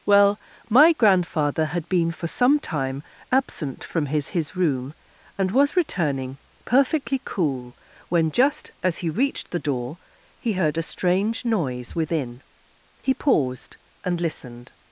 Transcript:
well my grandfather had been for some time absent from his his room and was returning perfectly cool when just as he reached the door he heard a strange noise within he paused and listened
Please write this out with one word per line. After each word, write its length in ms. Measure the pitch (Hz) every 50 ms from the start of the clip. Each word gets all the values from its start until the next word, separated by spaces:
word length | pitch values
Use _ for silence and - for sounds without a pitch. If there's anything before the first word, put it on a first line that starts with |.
| _
well 340 | 208 202 202 202 202 208 _ - - - - - _
my 240 | 214 247 302 339 320
grandfather 720 | - 240 208 190 180 170 - - 165 147 147 143 - 160
had 220 | 143 151 175 156
been 240 | _ 190 175 165 165
for 160 | 165 - -
some 320 | 165 - - 247 254 294 294
time 440 | - - 175 143 135 131 131 139 - - - - - _
absent 520 | 254 262 - - - - 156 139 - - -
from 240 | - - 170 151
his 220 | 131 151 151 139 -
his 260 | - 175 151 - -
room 400 | 180 185 156 135 127 123 139 - _ _ _ _ _ _ - _
and 140 | - 190 185
was 260 | 196 262 285 285 -
returning 640 | 370 320 - - - 170 147 139 135 131 127 135 - _ _ _ _ _
perfectly 560 | - 233 262 269 - - 294 _ - 277 254 _
cool 520 | - - - 175 147 135 127 123 123 - _ _ _ - - -
when 240 | _ 175 170 160 156
just 400 | - 233 254 285 - - - - _ _
as 180 | - 185 165
he 120 | - - 165
reached 420 | 151 190 277 269 - - - -
the 120 | - 202 -
door 340 | 147 135 123 120 127 165 _ _ _ _ _ _ _ _
he 160 | _ _ 240 190
heard 240 | 180 175 151 147
a 60 | 165 165
strange 600 | - - - - 180 180 190 202 220 226 - -
noise 500 | 240 226 196 151 127 127 123 123 - -
within 480 | 170 160 151 170 156 135 120 120 123 _ _ _ _ _ _ _ _ _ _ _ _
he 140 | _ 262 262
paused 600 | _ - 285 226 165 135 127 127 - - - - _ _ _ _ _ -
and 180 | 180 175 160
listened 520 | 175 160 - - - 123 120 120 123 - _ _ _ _